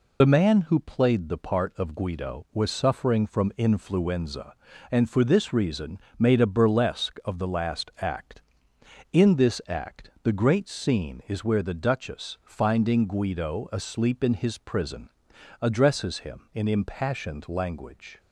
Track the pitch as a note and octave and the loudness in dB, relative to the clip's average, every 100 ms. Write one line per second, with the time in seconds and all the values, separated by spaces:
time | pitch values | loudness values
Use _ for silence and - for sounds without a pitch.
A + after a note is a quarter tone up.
0 | _ _ C3+ C#3+ G3 G#3+ D#3+ E3 - - | _ _ 4 6 6 4 4 0 -2 0
1 | B2+ A2+ D#2+ E2+ - F#2+ F2+ - F2 D2+ | 2 2 -2 -8 -2 -2 -2 -4 -6 -4
2 | F#2 D#2+ C2+ B1+ - G#2+ G#2 - C3 - | -6 -4 -8 -10 -8 -4 -2 0 0 0
3 | C3 A2+ G#2 A2 G2+ - A2+ G#2 - F#2+ | 0 2 0 0 -2 0 2 2 0 -2
4 | E2+ F2+ D#2+ C#2+ - _ _ - - B2 | -2 -2 -4 -10 -14 _ _ -20 -2 0
5 | A#2 C3 B2 G3 - A#2+ F2+ D#2 D2 F2 | 2 2 4 2 2 0 0 -4 -10 -12
6 | _ - A#2 B2 A2 G2+ A2 A2 A#2 - | _ 0 4 4 4 4 4 4 0 -2
7 | - - - F2+ F#2 F2 E2 D2 - - | -10 -8 -8 -6 -4 -2 -4 -6 -10 -6
8 | F#2 C2 _ - _ _ _ _ - - | -6 -6 _ -20 _ _ _ _ -20 -20
9 | - D#3+ G3+ D3+ B2 - - E2 C2 - | 0 4 6 6 4 2 -6 -6 -8 -16
10 | - _ A#2+ G2+ A#2+ G3 - - - A#2 | -20 _ -2 2 2 2 -2 -6 -2 0
11 | D2+ B1+ - G2 A2 G#2+ F2+ E2 A#2 C3 | -2 -10 -8 -6 0 0 -2 -2 -2 -2
12 | - - - - _ - G#2+ A2+ A2 A#2 | -6 -14 -16 -18 _ -2 0 2 2 2
13 | G#2 G2+ G2+ F2 D#2 F2 - G2 - - | 2 0 -2 -2 -4 -6 -6 -8 -8 -2
14 | A#2 B2 B2+ A#2 A#2+ - - G#2 D#2 C2+ | -2 0 -2 0 -4 -6 -6 -4 -4 -8
15 | A#1+ _ _ - - - A#2+ A2 C#3+ - | -16 _ _ -20 -20 -6 -4 2 2 2
16 | F#2+ - D2 A#1 _ A2 G#2+ G#2 F#2+ - | -6 -8 -12 -14 _ -4 0 0 -2 -6
17 | C3+ C3+ - D2+ - F2 F2+ D#2 B1+ - | -6 -6 -8 -10 -6 -4 -4 -6 -14 -18
18 | - - _ | -20 -20 _